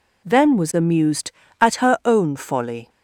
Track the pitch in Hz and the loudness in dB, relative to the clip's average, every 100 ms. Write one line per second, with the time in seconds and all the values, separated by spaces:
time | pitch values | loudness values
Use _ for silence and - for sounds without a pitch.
0 | _ _ 175 240 302 240 156 175 170 165 | _ _ 0 2 4 2 0 0 0 2
1 | 151 147 - _ _ _ 233 - 254 254 | 0 -2 -10 _ _ _ 0 2 -2 0
2 | 247 226 165 139 - 131 120 117 113 _ | 0 0 0 -6 -6 -6 -6 -12 -16 _